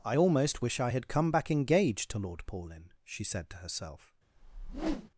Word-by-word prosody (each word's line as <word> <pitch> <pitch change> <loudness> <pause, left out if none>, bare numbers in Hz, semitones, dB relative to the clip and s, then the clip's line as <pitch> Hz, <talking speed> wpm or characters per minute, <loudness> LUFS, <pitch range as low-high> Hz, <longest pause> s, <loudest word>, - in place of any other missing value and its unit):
I - - 0
almost 150 -6 +4
wish 120 +2 -1
I 120 -1 +1
had 130 -1 -3
come 155 +2 +2
back 165 0 +2
engaged 155 - +3
to 110 - -4
Lord 85 -3 -8
Paulyn," 85 -3 -12
she - - -8
said - - -5
to 95 - -14
herself. 90 -2 -9
125 Hz, 175 wpm, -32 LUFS, 90-155 Hz, -, almost